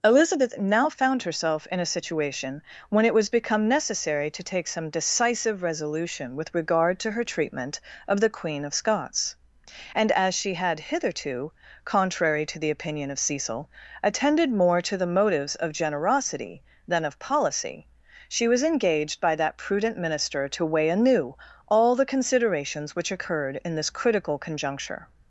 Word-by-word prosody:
Elizabeth 270 - +5
now 215 +8 +3
found 265 -4 +1
herself 160 -4 -2
in 185 - -3
a 175 - -1
situation 150 -5 -3 0.3
when 215 +1 +5
it 230 - +4
was 220 -2 +4
become 215 -2 +2
necessary 175 - 0
to 170 - -9
take 180 -1 -4
some 165 -2 -5
decisive 220 +6 +1
resolution 155 -4 -4
with 160 +3 -8
regard 170 +1 +2
to 220 +3 -3
her 235 +2 -2
treatment 145 - -4 0.3
of 200 0 +2
the 225 0 +4
queen 150 -7 -6
of 145 - -9
Scots; 215 +4 0 0.6
and 220 0 +3
as 190 0 +3
she 190 +1 -1
had 175 -3 -1
hitherto, 155 - -4 0.3
contrary 165 -6 +1
to - - -7
the 155 -1 -1
opinion 150 -2 -6
of 140 - -5
Cecil, 140 -2 -2 0.3
attended 290 +9 +3
more 175 -4 +4
to 195 +3 -2
the 180 -2 -2
motives 185 -7 +2
of 165 -1 -4
generosity 160 - -1 0.2
than 170 -3 +1
of 145 - -6
policy, 295 - -1 0.4
she 235 - +1
was 245 +3 +4
engaged 180 - +1
by 165 -3 +3
that 155 -1 -1
prudent 215 +1 -2
minister 150 -4 -1
to 165 - -2
weigh 160 0 +2
anew 200 - +3 0.3
all 230 +3 +6
the 270 0 +2
considerations 230 - 0
which 175 +1 -2
occurred 150 -7 -4
in 170 -2 -5
this 155 -2 -1
critical 200 -11 0
conjuncture. 140 -3 -6
175 Hz, 160 wpm, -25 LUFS, 155-220 Hz, 0.6 s, all